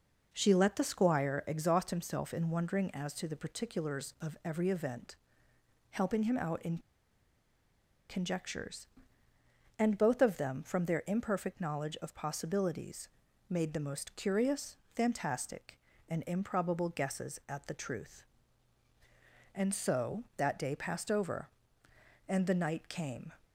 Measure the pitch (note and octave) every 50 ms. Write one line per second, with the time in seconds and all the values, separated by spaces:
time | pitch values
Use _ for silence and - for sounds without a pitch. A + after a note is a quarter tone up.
0 | _ _ _ _ _ _ _ - - G#3+ F#3+ F3+ F#3+ G#3 - - C#4+ - - -
1 | G3 F3 D#3+ C#3 C#3 C#3+ C#3 C#3+ - - D#3 D#3 D3+ E3+ E3 F#3 - - F#3 F3
2 | - - - - D3 - - - E3 E3 E3 E3+ E3+ E3 G3 G3 F#3+ - - C#3
3 | C#3+ D3 - - - D#3+ D#3 - - D#3 _ - A#3+ A#3 - F#3 D#3 D3+ C#3+ C#3
4 | - - - _ E3 D#3 D3 - - E3+ D3+ E3 F3 F#3 G3 E3+ D#3 C3+ A#2+ B2
5 | - - - _ _ _ _ _ _ _ _ _ _ _ _ _ _ _ - -
6 | F#3+ F3+ - A3 A3 G#3+ B3+ - - E3 E3 - - E3+ E3 E3+ - _ _ _
7 | _ _ _ _ _ _ _ _ _ _ _ _ _ _ _ _ _ _ _ _
8 | _ - - G3 F3+ F3 F#3 F#3 - - - - - - - - - _ _ -
9 | - _ _ _ _ _ _ _ _ _ _ _ _ - _ - A3 G#3+ G#3 F#3+
10 | G#3 A3+ B3 - C4+ A3 E3+ - D3 C3 C3 C#3 D#3 - - F3+ F3 E3 E3+ -
11 | - - G3+ A#3 - - G#3 F3+ - F#3+ - - F#3 D3+ D3+ C#3+ D3+ D#3 D#3 -
12 | - - - - - D3+ D#3+ - - D#3+ F#3+ G3+ F#3+ F3+ D#3 - - - - -
13 | - - _ _ _ _ _ _ _ _ F3+ E3+ E3 D#3 D3+ D#3+ D3 C#3 C#3 -
14 | - - _ - - G#3 F#3+ G#3 A#3+ C4+ C#4+ C#4 - - - _ _ _ _ -
15 | A#3 A#3+ A3+ - - D#3 B2+ - - - - - _ - - _ _ _ _ -
16 | - - E3 E3 - - F3 F#3 G3 - - F#3 F3 F3 F3 E3 F3 E3+ E3+ -
17 | C#3 C3+ - - - - - - _ - C#3+ C#3 - - C#3 - - - C3 F#2+
18 | - - - - - _ _ _ _ _ _ _ _ _ _ _ _ _ _ _
19 | - - - - - - - - - - - F#3+ G3 G3 G3 - - - D3 B2+
20 | A#2 A#2 C3 G#3+ B3 - _ - C#3+ C#3+ D3 - D#3 C3 D3 - - F3+ E3+ F3
21 | - - G#3+ G#3 G3 E3 A#2+ - - - _ _ _ _ _ _ _ - - -
22 | - - - _ _ - G3+ F#3+ F#3 F3+ F#3+ F3 F3 D3+ E3 - - _ - -
23 | D#3+ C#3 A#2+ G2 - D#3 - - _ _